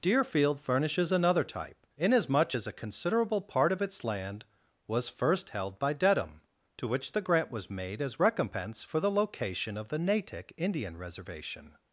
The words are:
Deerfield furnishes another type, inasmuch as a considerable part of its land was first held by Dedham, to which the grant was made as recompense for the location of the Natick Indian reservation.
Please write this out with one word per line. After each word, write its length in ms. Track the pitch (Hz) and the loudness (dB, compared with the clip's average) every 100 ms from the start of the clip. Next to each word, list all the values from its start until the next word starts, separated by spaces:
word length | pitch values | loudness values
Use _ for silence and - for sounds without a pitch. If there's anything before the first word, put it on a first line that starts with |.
Deerfield 580 | 180 247 254 156 143 143 | 4 2 2 2 2 2
furnishes 520 | - 131 156 - 165 | 0 2 2 2 2
another 320 | 185 175 175 | 4 4 4
type, 420 | 127 95 76 - _ | 0 -4 -8 -12 _
inasmuch 600 | - 180 247 127 139 165 | -2 4 4 4 4 4
as 140 | 120 107 | 0 -4
a 40 | |
considerable 680 | - 107 - 170 226 226 208 | -6 -8 -4 0 0 2 -2
part 320 | - 127 156 | 0 2 4
of 80 | 185 | 2
its 240 | 196 - | -2 -2
land 400 | 117 101 95 104 - _ _ _ - | -2 -2 -4 -8 -12 _ _ _ -2
was 220 | 113 120 | -2 -2
first 400 | - 131 185 - | -2 0 0 -2
held 280 | 104 98 95 | -4 -6 -2
by 160 | 143 | -2
Dedham, 480 | 143 185 170 80 76 _ _ _ - | 2 4 4 0 -10 _ _ _ -8
to 100 | 113 | -2
which 240 | 127 - | -2 -2
the 100 | 214 | -4
grant 300 | 185 165 - | 2 2 2
was 180 | 113 92 | -6 -6
made 320 | 98 92 110 | -6 -4 -4
as 160 | 139 - | -6 2
recompense 680 | 196 - 110 101 95 110 | 2 4 -2 -2 -6 -8
for 160 | - 160 | -4 -2
the 100 | 196 | 2
location 680 | 202 208 - 107 92 - 104 | 0 -2 -2 -4 -4 -4 -6
of 120 | 107 | -4
the 100 | 151 | -2
Natick 540 | 175 214 - 87 - - | 0 0 -2 -12 -12 -4
Indian 380 | 180 170 98 | -2 -2 -4
reservation. 800 | 82 90 85 87 80 - 76 76 _ _ | -6 -10 -10 -10 -10 -8 -10 -14 _ _